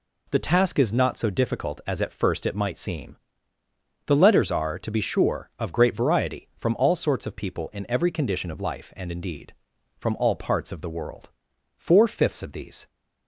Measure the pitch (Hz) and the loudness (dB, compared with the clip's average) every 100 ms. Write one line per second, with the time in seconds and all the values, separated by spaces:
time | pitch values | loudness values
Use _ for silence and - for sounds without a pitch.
0 | _ _ _ 143 - 175 190 - 113 117 | _ _ _ -2 2 2 2 2 2 2
1 | 127 - 110 92 123 117 76 73 - 92 | 0 0 -2 0 0 -2 -4 -6 -6 -2
2 | 101 - 104 82 104 98 101 80 - 80 | -4 0 0 2 -2 -2 -2 -2 -4 -4
3 | 62 - _ _ _ _ _ _ _ _ | -8 -18 _ _ _ _ _ _ _ _
4 | - 147 190 196 98 85 78 85 - 107 | 0 6 6 6 2 0 -2 -4 -2 -2
5 | - - 131 73 - - 107 85 120 101 | 0 2 2 0 -8 -8 -4 4 2 4
6 | 131 165 85 80 _ _ 113 113 139 170 | 0 2 0 -6 _ _ -2 2 2 2
7 | - 131 107 - 98 - 80 101 101 127 | 0 -2 -4 -6 -6 -4 -8 -8 -4 0
8 | 175 175 127 90 85 82 95 69 - - | 0 0 -2 -2 -4 -4 -4 -6 -12 -10
9 | 90 87 90 76 - - _ _ _ _ | -6 -4 -4 -6 -12 -20 _ _ _ _
10 | 113 110 123 95 - 95 - 85 85 82 | -4 0 0 0 0 -2 -2 -8 -6 -6
11 | 76 - - _ _ _ _ _ - 185 | -8 -10 -18 _ _ _ _ _ 4 6
12 | 226 - 120 - 73 78 71 - - _ | 6 2 0 0 -8 -10 -8 -10 -10 _
13 | _ _ | _ _